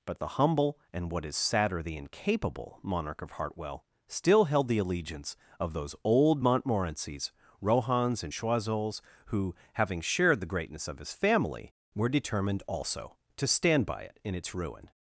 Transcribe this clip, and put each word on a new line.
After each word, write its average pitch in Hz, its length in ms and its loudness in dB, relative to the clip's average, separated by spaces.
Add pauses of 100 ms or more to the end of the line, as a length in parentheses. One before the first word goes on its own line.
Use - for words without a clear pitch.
But - 140 -6
the 78 100 -4
humble, 147 500 2 (120)
and 87 200 -4
what 82 140 -4
is 76 120 -6
sadder 98 460 0
the 80 140 -6
incapable, 73 840 -4
monarch 82 400 -4
of 76 100 -12
Hartwell 73 540 -8 (220)
still 202 380 4
held 139 220 2
the 117 120 2
allegiance 87 580 -4 (220)
of 87 120 0
those 73 320 -6
old 139 380 6
Montmorencies, 101 920 0 (320)
Rohans, 123 640 2
and 76 100 -8
Choiseuls, 110 680 -2 (240)
who, 98 280 -2 (180)
having 95 280 0
shared 170 380 2
the 90 80 -4
greatness 80 400 -4
of 73 120 -8
his 76 140 -10
family, 120 600 0 (200)
were 110 160 0
determined 101 580 0
also - 500 -4 (180)
to 139 120 -2
stand 156 380 4
by 52 180 -6
it - 200 -16
in 98 120 -4
its - 200 -6
ruin. 73 360 -6 (200)